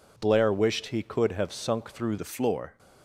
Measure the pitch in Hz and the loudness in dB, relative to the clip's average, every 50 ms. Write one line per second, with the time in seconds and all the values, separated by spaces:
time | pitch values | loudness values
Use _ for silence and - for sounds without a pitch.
0 | _ _ _ - - 107 107 110 113 107 98 98 110 113 113 - - - 123 110 | _ _ _ -2 2 4 4 6 6 4 4 4 2 2 2 -2 -6 -4 -4 -6
1 | 101 - - 123 117 107 90 98 101 92 - - - - 113 113 113 - - - | -4 -2 0 2 2 2 2 0 -4 -4 -4 -8 -2 -2 -2 -2 -4 -10 -8 -4
2 | 120 113 107 95 82 - - - 127 120 90 64 62 - _ _ - - _ _ | -2 -2 -2 -4 -6 -10 -4 -2 0 0 0 -2 -6 -12 _ _ -20 -20 _ _